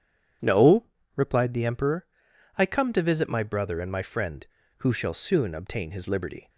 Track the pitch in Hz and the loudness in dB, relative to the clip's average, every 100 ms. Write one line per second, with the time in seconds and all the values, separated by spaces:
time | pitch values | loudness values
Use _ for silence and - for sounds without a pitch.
0 | _ _ _ _ 117 98 135 214 _ _ | _ _ _ _ 2 8 8 8 _ _
1 | _ - 139 123 123 120 117 120 139 165 | _ -6 0 0 0 -2 -4 -2 -4 -4
2 | _ _ _ _ _ - 190 - 262 220 | _ _ _ _ _ -2 0 0 0 0
3 | 170 160 160 117 107 104 98 85 90 95 | 0 0 -2 -2 -2 -4 -4 -4 -4 -6
4 | 95 120 92 69 - _ _ _ 131 117 | -6 -6 -6 -8 -16 _ _ _ -2 0
5 | 95 82 - 175 104 80 95 117 82 95 | -4 -6 0 0 0 -6 -8 -8 -8 -8
6 | 90 98 85 - _ | -4 -4 -4 -10 _